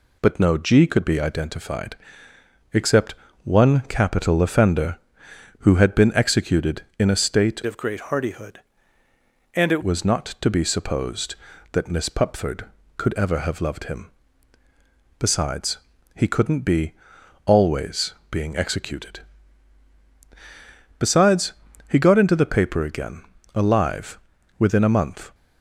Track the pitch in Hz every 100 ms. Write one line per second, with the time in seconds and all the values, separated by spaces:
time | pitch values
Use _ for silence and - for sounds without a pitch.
0 | _ _ 107 - 90 80 - 123 165 -
1 | 87 78 76 80 78 85 - 69 50 -
2 | - - - _ _ _ _ 110 - 113
3 | - - _ _ - 95 127 139 - -
4 | - - - 82 90 - 104 78 80 82
5 | _ _ - - - _ 104 92 101 -
6 | 107 107 - - - 87 78 76 - -
7 | 98 98 - 107 107 110 117 104 113 104
8 | - 143 127 95 104 - _ _ _ _
9 | _ _ _ _ _ - 170 160 98 85
10 | 98 117 - - 117 92 78 95 - 67
11 | 64 58 - - - - _ 90 - 85
12 | - - 127 - - - - _ _ -
13 | - - 98 80 78 80 82 73 - 67
14 | - _ _ _ _ _ _ _ _ _
15 | _ _ 110 - 73 65 - - _ _
16 | _ - 110 - 113 151 113 85 80 _
17 | _ - - _ - 104 92 71 - -
18 | - - _ 82 76 76 90 - - 69
19 | - - - _ _ _ _ _ _ _
20 | _ _ _ - - - - - _ _
21 | 110 165 196 185 - - _ - - 139
22 | 170 208 196 165 147 - 90 85 78 73
23 | 62 - - _ _ 110 104 110 78 50
24 | - - _ _ _ _ 107 104 107 110
25 | 71 - - _ _ _